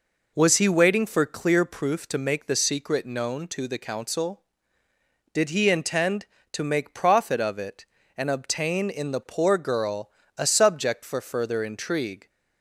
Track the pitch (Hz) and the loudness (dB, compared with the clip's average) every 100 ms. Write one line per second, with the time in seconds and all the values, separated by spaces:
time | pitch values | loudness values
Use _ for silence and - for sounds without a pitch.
0 | _ _ _ - 165 - 202 170 175 208 | _ _ _ 4 4 6 4 6 6 4
1 | 214 170 147 - 175 175 175 - 139 160 | 0 0 0 -2 2 2 2 -2 -2 -2
2 | - 143 135 151 - 139 - 143 - 147 | -4 -4 -2 -4 -2 -2 0 -2 -2 -4
3 | 123 120 120 131 170 - 127 123 - 110 | -2 -4 -4 -6 -8 -8 -6 -6 -6 -8
4 | 117 - 170 196 _ _ _ _ _ _ | -4 -4 -4 -6 _ _ _ _ _ _
5 | _ _ _ 147 156 180 208 170 147 165 | _ _ _ -2 0 2 4 4 0 0
6 | 175 202 - _ _ - 147 147 139 - | 0 -2 -8 _ _ -6 0 -2 -2 0
7 | 180 214 - 120 110 101 98 - - _ | 4 4 2 -2 -2 -4 -10 -10 -20 _
8 | _ - 139 135 - - 160 180 202 147 | _ -6 -4 -4 -4 -4 -2 0 -2 -4
9 | 147 131 - - 175 196 139 120 107 104 | -4 -4 -6 0 2 2 0 -2 0 -4
10 | - _ _ - 147 - 180 160 123 117 | -10 _ _ -4 0 2 0 -2 -4 -4
11 | - 131 - 123 117 113 110 107 - 170 | -6 -8 -6 -6 -4 -4 -4 -8 -4 -4
12 | 113 95 _ _ _ _ | -4 -8 _ _ _ _